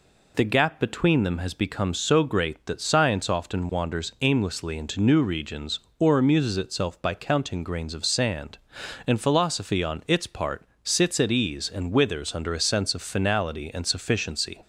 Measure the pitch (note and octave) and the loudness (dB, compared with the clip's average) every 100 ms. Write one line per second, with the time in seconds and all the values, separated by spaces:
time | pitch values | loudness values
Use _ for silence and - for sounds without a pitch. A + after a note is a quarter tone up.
0 | _ _ _ - A2 C3 D#3 - A#2 - | _ _ _ 0 2 4 2 0 -4 2
1 | F3 D#3 F#2+ E2+ F2+ - G2+ - F#2+ E2+ | 4 4 2 0 -4 -4 -4 0 -2 -2
2 | - D3+ C#3+ G#2 E2 D2+ - E2+ - D#3 | 2 2 4 0 0 -4 -8 -6 2 4
3 | D3+ G2 - F2+ - F#2+ F2+ F2 E2+ E2+ | 4 2 0 -2 0 -4 -2 -2 -2 -4
4 | E2 _ C3+ C#3 F#2+ - E2+ D#2 D2+ - | -6 _ 2 2 0 -4 -6 -6 -6 0
5 | G#2+ D#3 A#2 E2 C#2+ D2+ D2+ - _ _ | 4 4 2 -2 -6 -10 -8 -8 _ _
6 | D#3+ C#3 C3+ D#3 B2+ F#2+ F2+ - F2+ - | 2 4 4 4 2 -2 -4 -4 -4 -2
7 | F2+ F2 - D3 C3 F2+ E2 E2+ D#2+ D#2+ | -4 -4 -2 -2 0 -6 -4 -4 -6 -4
8 | - - B2 D#2+ D2 - _ - - - | -2 0 0 -2 -8 -16 _ -16 -14 -8
9 | - A#2+ C#3 D3+ F3 - - F#2+ E2 D#2+ | -2 2 4 2 2 -2 -2 0 0 -4
10 | - E3+ - - D2 C2+ _ _ - - | -2 -2 -2 -6 -4 -4 _ _ -4 0
11 | F3 - A#2 A#2+ G2+ C#2 - G2+ F2 A#2 | 0 2 2 2 0 -4 -6 -4 0 2
12 | C3+ D#2 C#2+ E2+ E2 E2 - G#2+ F#2+ F2+ | 2 0 -6 -4 -4 -2 0 0 0 -4
13 | - G2+ G2 G#2+ E2+ D2+ D2+ F2+ F2 F#2+ | -4 0 2 2 0 -6 -8 -6 -4 -4
14 | - A2+ - D#2+ - - | 0 -2 0 -4 -6 -8